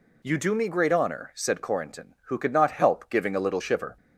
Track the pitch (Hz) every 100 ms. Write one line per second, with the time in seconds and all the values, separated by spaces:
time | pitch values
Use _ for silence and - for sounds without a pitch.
0 | _ _ 131 151 185 214 220 170 160 170
1 | 113 71 - - - 104 - 98 78 -
2 | - _ - 127 139 147 151 - 131 -
3 | - 113 98 95 95 92 - 117 71 -
4 | _